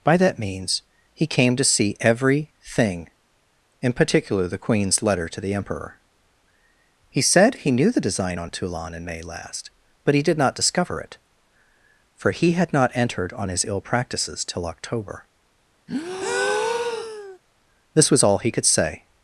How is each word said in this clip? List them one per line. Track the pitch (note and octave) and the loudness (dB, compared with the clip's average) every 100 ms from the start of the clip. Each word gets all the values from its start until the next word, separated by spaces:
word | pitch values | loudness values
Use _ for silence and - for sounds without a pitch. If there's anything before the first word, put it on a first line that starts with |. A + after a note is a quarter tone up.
By | - F3 | 4 4
that | F#3 - | 4 0
means | G2+ F#2+ F#2 - _ _ _ | -6 -6 -4 -4 _ _ _
he | - D3+ | -4 0
came | - B2 | 4 4
to | B2 | 4
see | C3+ - G#2 - | 2 2 0 2
every | A#2 A#2 C3 C#3+ D3+ _ | 2 4 2 0 -2 _
thing, | - - A2 F2 D#2+ _ _ _ _ _ _ _ | -4 0 0 -2 -12 _ _ _ _ _ _ _
in | B2+ | -4
particular | - D#3+ D#3+ - G2+ F2+ | 0 2 2 0 -2 -2
the | F#2+ | -4
Queen's | - A2 G2 - | -2 0 2 0
letter | G#2+ F#2 E2 | 2 0 -2
to | - | -6
the | G2 | -4
Emperor. | G2+ G2+ D2+ - - _ _ _ _ _ _ _ _ _ _ _ | -4 -6 -8 -10 -16 _ _ _ _ _ _ _ _ _ _ _
He | D3 | 0
said | - F3 A3 | 4 6 6
he | - D#3 | 4 0
knew | B2 F3+ | 2 2
the | - | 2
design | G#2+ F2 F#2 F2 | -2 -2 -4 -4
on | E2+ | -8
Toulon | - F#2 E2+ E2 | -6 -6 -6 -8
in | E2+ E2+ | -10 -10
May | E2 | -10
last, | E2 E2+ - - - _ _ _ | -10 -14 -12 -14 -14 _ _ _
but | - | 2
he | C#3+ | 2
did | D3 D#3 | 2 2
not | B2+ - | 2 2
discover | - - F3 D#2 | -2 0 -2 -6
it; | - - _ _ _ _ _ _ _ _ _ | -10 -18 _ _ _ _ _ _ _ _ _
for | _ G#2 | _ -2
he | - E3+ | 2 2
had | E3+ E3+ | 2 0
not | D3 B2+ | 2 2
entered | B2 A#2+ - F2+ | 2 -2 -2 -6
on | - G2 | -4 -4
his | F2+ - | -4 -2
ill | G2 | -4
practices | - B2 B2+ A2 - D#2 - | -2 -2 -2 -6 -6 -8 -8
till | - E2+ | -6 -6
October. | E2 - A#2+ G2 - _ _ _ _ _ _ - C4+ E4+ F#4 G4 A4 G4+ G#4+ A4+ A#4+ A#4+ A4+ A4 G#4+ G4+ F#4 _ _ _ _ _ | -8 -8 -6 -6 -14 _ _ _ _ _ _ -10 -8 -8 -6 -4 0 0 0 -2 -2 -4 -6 -10 -14 -16 -20 _ _ _ _ _
This | D#3+ D3+ | 2 4
was | C#3+ | 4
all | G#2+ G2 | 4 2
he | A#2 | -2
could | C#3 - | -2 0
say. | - D#2+ D2 _ _ | 0 -2 -4 _ _